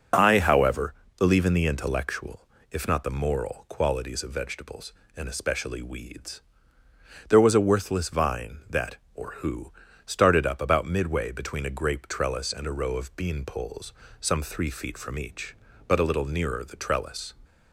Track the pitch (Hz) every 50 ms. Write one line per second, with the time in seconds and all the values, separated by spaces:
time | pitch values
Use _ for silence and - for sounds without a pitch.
0 | _ _ - - - 104 107 104 82 80 73 69 67 65 64 65 71 - - _
1 | _ _ _ _ 98 92 95 95 87 92 87 87 82 80 71 67 - 67 65 65
2 | 65 - - - - - - - _ _ _ _ _ _ - - - - 82 -
3 | - 67 65 69 71 73 73 65 - - - - - _ - - 80 71 67 64
4 | 64 64 64 64 65 64 65 67 62 - - - - - - - - - _ _
5 | _ _ _ - 69 65 - - - - - - - 62 62 62 60 60 64 62
6 | 58 60 - - - - - - _ _ _ _ _ _ _ _ _ - _ _
7 | _ - - - - - 107 110 113 113 107 110 101 98 101 104 - - 95 92
8 | 82 - - 85 78 71 62 60 58 57 57 - - - 78 69 58 - - _
9 | _ _ _ - 58 - - - - 78 60 57 58 - - - - _ - _
10 | _ - - - 101 92 87 82 71 65 64 - 71 69 80 78 - 73 87 98
11 | 92 80 82 69 58 60 62 62 65 - - 73 69 69 67 65 78 76 71 67
12 | - _ - - 67 65 64 62 64 - - 71 73 76 71 69 69 64 64 64
13 | 64 - - - 90 87 78 73 69 - - - 62 - - - - - - -
14 | - - - - - - 82 78 71 - - - 85 73 69 - - - - -
15 | - - 65 76 65 62 - - - - - _ - - - - - - 90 87
16 | 82 80 76 71 69 71 78 85 85 69 60 60 60 - - - - - 71 64
17 | - - - - - - - - - _ _ _ _ _